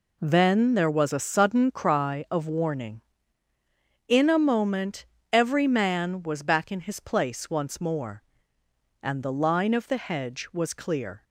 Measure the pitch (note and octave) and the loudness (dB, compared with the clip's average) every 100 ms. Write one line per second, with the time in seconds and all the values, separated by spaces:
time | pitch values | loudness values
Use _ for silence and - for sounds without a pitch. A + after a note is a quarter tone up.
0 | _ _ D#3 E3+ F#3 G3+ B3 A3+ D#3+ D3+ | _ _ 2 4 4 4 2 2 2 2
1 | D3 C#3+ - - G3+ A#3+ B3+ - F3+ D3 | 0 0 -2 2 4 4 0 0 0 0
2 | C#3+ C#3 - E3+ D#3 D#3+ E3 C#3 A2+ A2 | 0 -6 -4 -4 -2 -2 -2 -4 -8 -12
3 | _ _ _ _ _ _ _ _ _ _ | _ _ _ _ _ _ _ _ _ _
4 | - B3 D4 D#4+ D4 A3+ G3+ G3 G3 - | 2 4 6 4 4 2 0 -2 -4 -8
5 | - _ _ A3+ A#3+ C#4+ C#4+ B3 G3 F3+ | -20 _ _ 2 4 2 2 2 2 0
6 | F3 F#3 E3+ D3+ D3 D#3+ - F#3+ E3 - | -2 -4 -6 -4 0 0 0 -8 -8 -12
7 | - G#3+ C3+ A#2 - D#3+ C#3+ - E3+ D#3+ | -2 0 0 -4 -4 -4 -4 -6 -4 -4
8 | A#2 G2+ _ _ _ _ _ _ _ _ | -6 -10 _ _ _ _ _ _ _ _
9 | - C#3 C3+ C3+ D#3 E3+ G#3 A#3 - B3+ | -6 -4 -4 -2 0 0 0 -2 -2 -8
10 | - D#3+ B2+ B2+ - F3 E3 - - D3+ | -4 -6 -6 -10 -10 -6 -6 -6 -4 -4
11 | G#2 F2+ _ | -4 -12 _